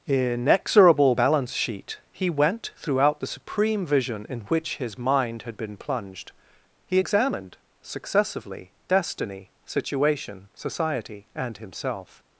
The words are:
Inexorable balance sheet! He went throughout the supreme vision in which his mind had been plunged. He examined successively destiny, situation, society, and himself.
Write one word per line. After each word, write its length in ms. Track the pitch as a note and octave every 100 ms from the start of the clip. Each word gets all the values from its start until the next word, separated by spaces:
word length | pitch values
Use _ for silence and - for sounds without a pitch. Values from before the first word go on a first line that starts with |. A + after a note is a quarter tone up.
| -
Inexorable 1080 | C3+ B2+ A#2+ B2 F#3 - A3 F#3 C#3+ C#3
balance 420 | A#2+ B2 D#3 B2
sheet! 440 | - - G2+ - - _
He 180 | - F3+
went 420 | C#3+ D3 A3+ - -
throughout 440 | - C3 D3 -
the 60 | -
supreme 600 | - - - A3 G#3+ E3
vision 400 | C#3 B2 G#2+ G#2+
in 120 | B2
which 360 | G#2 D#3+ D#3+ -
his 200 | B2 A#2
mind 440 | B2 C#3 A#2+ A#2
had 160 | B2 G#2+
been 180 | G#2+ G#2
plunged. 560 | - B2+ G2 F#2+ - _ _ _ _ _ _
He 140 | F#3
examined 600 | F#3 G#3 C4+ G#2 F#2+ - _ _
successively 920 | - C#3 - G3 G#3 - G#2+ G2 F#2+ _ _
destiny, 600 | F#3+ F3 - G#2+ F#2+ F#2+ _ -
situation, 840 | C#3+ - C#3 D3 D3 - G2+ G2+
society, 720 | - C#3 - D#3+ C3+ - G#2 _
and 240 | - B2+ G#2+
himself. 680 | G#2 - C3+ G#2 F#2 - _